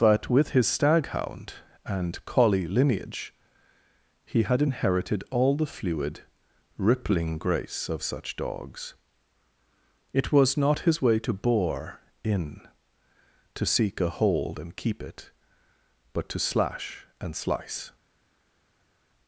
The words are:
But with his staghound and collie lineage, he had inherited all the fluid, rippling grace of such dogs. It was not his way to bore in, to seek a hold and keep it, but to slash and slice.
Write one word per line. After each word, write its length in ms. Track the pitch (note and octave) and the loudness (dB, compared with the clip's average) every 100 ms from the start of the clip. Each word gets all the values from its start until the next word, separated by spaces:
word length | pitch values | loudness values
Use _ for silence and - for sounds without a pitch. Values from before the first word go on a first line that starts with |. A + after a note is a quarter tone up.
But 300 | A2 G#2+ - | 6 4 4
with 180 | B2+ D3+ | 2 4
his 180 | C3 A#2 | 4 2
staghound 840 | - D3 E3 C#3 - - - G#2 - - _ | 2 4 4 0 -4 -6 -8 -14 -16 -20 _
and 400 | - F#2+ F2 - | -4 -2 -2 -4
collie 400 | - - A2+ G2 | -2 4 4 4
lineage, 720 | F2 G#2 C#3+ G#2 - - - _ _ _ _ _ _ _ _ _ | 2 2 2 0 -4 -10 -12 _ _ _ _ _ _ _ _ _
he 160 | _ A#2 | _ 0
had 180 | G#2 B2+ | 2 2
inherited 640 | C#3+ B2 A2 F#2 - G2+ - | 0 0 0 0 0 -4 -2
all 260 | B2 C3 | 0 2
the 160 | C#3+ D#3 | 2 -2
fluid, 500 | - F#2 D#2+ D2 - - _ _ _ _ | -4 -4 -2 -4 -6 -18 _ _ _ _
rippling 640 | - G2+ B2+ - F2+ E2 D#2+ | 0 2 2 2 0 0 -4
grace 500 | F2+ E2 - - - | -2 -2 -4 -10 -6
of 140 | D#2+ | -4
such 340 | - - - | -4 -8 -8
dogs. 600 | - C2+ G1+ C2+ - - - _ _ _ _ _ _ _ _ _ _ _ | -6 -6 -6 -10 -12 -14 -16 _ _ _ _ _ _ _ _ _ _ _
It 200 | C3+ - | -2 4
was 260 | C#3+ C3+ - | 4 4 4
not 320 | C#3 D3+ - | 2 2 2
his 140 | D#3 | 4
way 160 | B2 A2 | 4 2
to 140 | A#2+ | 0
bore 680 | G2 A#2+ A#2 F2 C2+ D#2+ - _ _ | -2 2 2 2 -2 -6 -14 _ _
in, 440 | A2 G2+ D#2 C2+ - _ _ _ _ _ _ _ _ | 0 0 -2 -8 -18 _ _ _ _ _ _ _ _
to 100 | - | -6
seek 380 | G#2+ - G#2+ - | -2 0 0 0
a 80 | F2 | -4
hold 480 | - G#2+ D#2+ E2 D2 | 2 2 2 -2 -6
and 180 | E2+ | -10
keep 280 | - A#2 G#2+ | -6 -4 -4
it, 260 | C2 - - _ _ _ _ _ _ _ _ | -8 -12 -20 _ _ _ _ _ _ _ _
but 160 | F2 - | -6 -4
to 100 | F2+ | -4
slash 680 | - A#2 F2 - - - - _ | -2 0 0 -2 -12 -14 -20 _
and 160 | F2 | -10
slice. 560 | D#2 - D2 - - - _ _ _ _ _ _ _ _ _ _ _ _ _ | -6 -2 -4 -4 -12 -12 _ _ _ _ _ _ _ _ _ _ _ _ _